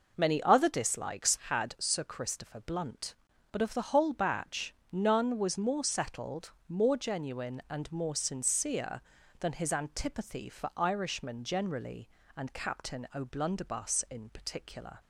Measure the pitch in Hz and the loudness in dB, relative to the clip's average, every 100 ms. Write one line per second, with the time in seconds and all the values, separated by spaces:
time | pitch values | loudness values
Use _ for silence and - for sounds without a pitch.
0 | _ - 160 156 - 240 320 - 110 - | _ 2 4 4 8 8 8 2 0 -2
1 | 98 101 - - - 123 117 - - - | -4 0 0 0 0 0 0 -2 -2 0
2 | - - 123 - - 113 - 170 151 - | -2 -6 -6 -6 -10 -12 -4 -4 -4 -8
3 | - - _ _ _ 202 220 - - 285 | -12 -12 _ _ _ -2 0 0 6 6
4 | 311 254 185 107 - - - _ _ 180 | 6 2 0 0 -4 -6 -6 _ _ 2
5 | 208 220 240 233 190 185 214 294 269 - | 4 6 4 2 0 2 0 2 0 0
6 | - - 120 147 - - - 175 226 277 | -2 -4 -6 -8 -10 -20 -8 4 4 4
7 | - 190 143 123 123 127 - 147 147 165 | 0 -4 -4 -4 -4 -6 -6 -6 -4 -2
8 | 165 147 - 135 127 - 302 214 - 123 | -2 0 -2 0 0 2 0 -2 -2 -8
9 | - - - - 170 139 160 156 147 - | -12 -20 -20 -4 -2 0 0 0 -2 -4
10 | 285 - - 135 - - 147 - 175 202 | -4 -4 -6 -8 -10 -6 -6 0 0 2
11 | 180 - 131 117 120 180 202 135 117 120 | -2 -4 -6 -6 -2 -2 0 -4 -6 -10
12 | 117 - - - 165 - - - - 131 | -12 -20 -18 -8 -8 -4 -4 -4 -6 -8
13 | 123 143 131 139 156 190 - 113 107 - | -6 -6 -6 -2 0 0 -4 -6 -2 -4
14 | - 123 110 - - - - - 117 120 | -2 -10 -10 -12 -8 -10 -10 -12 -12 -14